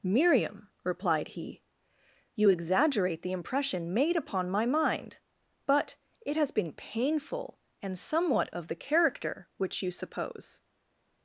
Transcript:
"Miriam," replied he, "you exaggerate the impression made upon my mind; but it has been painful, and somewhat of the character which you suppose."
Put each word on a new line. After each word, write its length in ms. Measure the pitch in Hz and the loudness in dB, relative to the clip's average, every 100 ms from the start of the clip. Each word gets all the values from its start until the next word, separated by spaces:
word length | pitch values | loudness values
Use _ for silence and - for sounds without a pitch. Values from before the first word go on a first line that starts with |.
"Miriam," 680 | 180 214 349 269 165 - - _ | 2 4 6 4 2 -6 -20 _
replied 440 | 180 180 196 156 156 | -4 -2 0 0 -2
he, 340 | 185 - - _ _ _ _ _ _ _ | -8 -10 -12 _ _ _ _ _ _ _
"you 160 | - 202 | 4 4
exaggerate 720 | 175 165 185 302 226 180 160 | 4 2 4 4 2 0 -2
the 120 | 185 | -4
impression 600 | 185 - 269 269 180 170 | -4 -2 -2 0 -2 -2
made 220 | 196 320 | 0 2
upon 340 | 349 - 190 180 | 0 0 -2 0
my 160 | 196 | 0
mind; 520 | 240 302 285 165 - - _ _ _ _ | 0 0 0 -2 -6 -18 _ _ _ _
but 320 | - 285 - - _ _ | 2 2 2 -10 _ _
it 160 | - 302 | -4 0
has 140 | 294 | 0
been 200 | - 170 | 0 -4
painful, 880 | - - 220 269 311 - 151 - _ _ _ | -8 -8 -2 0 0 -2 -6 -6 _ _ _
and 180 | 196 185 | -6 -6
somewhat 480 | - 311 359 220 - | -2 0 2 2 0
of 160 | 175 165 | -4 -6
the 80 | 175 | -8
character 720 | - 311 330 - - - 175 _ | 0 2 2 0 -6 -6 -14 _
which 260 | 190 - | -4 -2
you 80 | 180 | -4
suppose." 680 | - 185 - - - - - _ _ _ _ _ _ | -4 -6 -6 -6 -8 -12 -14 _ _ _ _ _ _